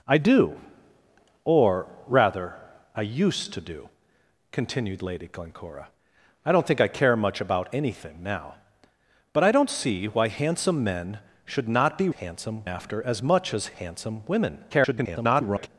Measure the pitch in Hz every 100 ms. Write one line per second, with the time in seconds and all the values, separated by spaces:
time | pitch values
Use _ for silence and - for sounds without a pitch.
0 | - 147 165 262 87 69 - - _ _
1 | _ _ _ _ - 160 110 92 - -
2 | - 127 104 92 87 - - - _ -
3 | 107 127 196 - - - 82 76 57 _
4 | _ _ _ _ _ - 113 135 107 95
5 | 92 87 85 - 85 - 85 71 - _
6 | _ _ _ _ - 175 - 135 107 -
7 | 131 113 104 - 98 92 92 127 143 92
8 | 82 78 92 95 73 - _ _ _ _
9 | _ _ _ 151 185 269 285 - 131 92
10 | 104 113 113 - 147 175 - 160 107 90
11 | 87 107 _ _ - - 113 117 147 -
12 | 190 - 87 85 - 110 104 90 - 107
13 | 127 110 131 180 185 107 - - 90 85
14 | 113 110 107 214 135 73 - 151 135 120
15 | 117 85 117 135 101 101 -